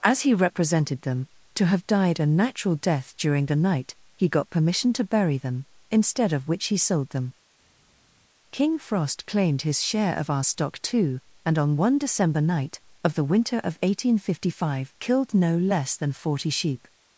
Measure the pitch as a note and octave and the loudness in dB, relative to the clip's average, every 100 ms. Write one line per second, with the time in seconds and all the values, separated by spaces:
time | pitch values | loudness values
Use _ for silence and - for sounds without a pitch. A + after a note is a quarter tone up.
0 | G3+ C4 D4 G#3 F3+ - D#3+ E3 D3+ C3 | 2 2 2 4 2 2 2 2 0 -2
1 | C3+ B2+ C3 - - - F3+ F#3+ - G3+ | -4 -4 -6 -14 -14 0 2 2 2 2
2 | F#3 E3 D3+ D#3+ A#3+ - G3 D#3 - D3 | 2 2 2 4 2 0 -2 0 0 -2
3 | - - D3+ C#3+ C#3+ D3 F#3 D3+ B2+ - | -4 -4 0 0 0 2 2 0 -4 -16
4 | - _ F3 D3+ - E3+ D#3 F3 B3 A#3 | -20 _ 0 0 0 0 0 2 0 0
5 | G3+ A3 F3+ C3+ C3 B2 C#3 - _ A3 | 0 0 0 -2 -4 -6 -8 -20 _ 0
6 | G#3 - G#3+ D3 C3+ E3+ - G3+ - E3+ | 2 0 0 0 -2 -4 -2 -2 0 0
7 | C3 C3 B2+ - _ _ _ _ _ _ | -2 -6 -6 -10 _ _ _ _ _ _
8 | _ _ _ _ _ - D4 D#4+ - G3 | _ _ _ _ _ -2 0 0 -2 -2
9 | C#3+ - - G#3 F3+ C#3 D#3 C#3+ - G#3+ | -2 -4 -4 0 2 0 -2 -2 -2 0
10 | G3+ - D3+ C#3 C3+ - C#3+ - - A#3+ | 0 -2 -2 -2 -2 -2 -4 -4 -2 0
11 | D#3+ C3 - - D#3+ D#3+ D3 D3 G#3 C#4 | 0 -2 -10 -8 -2 0 2 2 2 2
12 | C#4 - F3 D3+ D#3 E3+ C3+ - - - | 0 0 0 2 0 0 -4 -10 -20 -4
13 | - D3+ C#3+ G3+ A#3 A#3 F#3+ D#3+ F3+ G3+ | -4 -2 2 2 2 -2 -4 -2 -2 0
14 | B3 A3 - E3+ - - E3 C3+ C3+ _ | 2 0 0 -2 -2 -2 -4 -2 -6 _
15 | - B3+ C4 G3 E3+ E3+ F#3+ F#3 C3+ - | -2 0 2 2 2 2 0 0 -2 -4
16 | C#3+ C3+ D#3+ C#3+ D#3+ - E3 B2+ _ _ | -4 -4 -4 -2 -2 -2 -4 -6 _ _
17 | _ | _